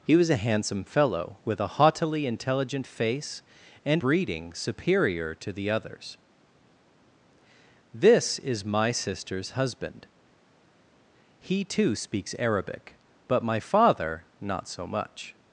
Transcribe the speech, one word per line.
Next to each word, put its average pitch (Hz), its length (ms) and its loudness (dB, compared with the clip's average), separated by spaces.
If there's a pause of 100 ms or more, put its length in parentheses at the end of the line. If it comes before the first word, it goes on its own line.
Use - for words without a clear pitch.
He 147 120 6
was 170 140 6
a 147 80 4
handsome 104 460 0
fellow, 101 600 0
with 107 140 -2
a 101 160 -4
haughtily 156 500 2
intelligent 131 640 -2
face, - 560 -4 (420)
and 151 160 2
breeding 123 560 0
superior 101 840 -2
to - 160 -10
the 101 200 -4
others. - 480 -6 (1700)
"This 170 460 6
is 113 260 -4
my 107 260 2
sister's 95 600 -6
husband. 120 560 -6 (1300)
He 190 240 -2
too 175 320 0
speaks - 440 -6
Arabic, - 560 -2 (320)
but 117 160 2
my 110 160 0
father 95 680 2 (140)
not 98 280 -6
so 87 180 -10
much." - 500 -8 (160)